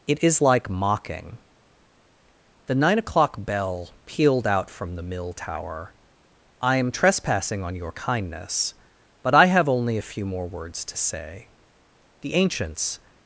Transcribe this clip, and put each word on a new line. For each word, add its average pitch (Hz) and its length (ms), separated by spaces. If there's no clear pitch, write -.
It 147 160
is 165 180
like 127 300
mocking." 95 680
The 131 80
nine 165 220
o'clock 165 400
bell 95 540
pealed 131 420
out 98 220
from 90 260
the 85 60
mill 90 320
tower. 82 600
"I 131 160
am 127 120
trespassing 107 760
on 90 100
your 85 160
kindness, 92 840
but 127 100
I 160 120
have 180 220
only 120 300
a - 140
few 101 160
more 92 200
words 85 380
to - 140
say. 82 500
The 143 140
ancients 107 680